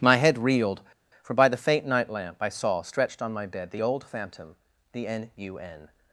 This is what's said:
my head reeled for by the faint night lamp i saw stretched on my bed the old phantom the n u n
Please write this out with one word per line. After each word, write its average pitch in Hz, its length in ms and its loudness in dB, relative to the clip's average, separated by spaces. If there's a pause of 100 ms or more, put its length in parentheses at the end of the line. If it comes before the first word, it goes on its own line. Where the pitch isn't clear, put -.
my 127 120 10
head 131 240 4
reeled 113 420 0 (420)
for - 80 -10
by 131 160 6
the 123 80 2
faint 151 300 0
night 123 240 0
lamp 95 320 -8
i 104 80 -2
saw 95 320 -2
stretched - 400 -4
on 113 100 -6
my 104 140 -6
bed 90 240 -8
the 104 120 -6
old 123 220 -2
phantom 87 540 -12 (340)
the 120 160 -8
n 113 300 -8
u 95 220 -10
n 80 300 -16 (240)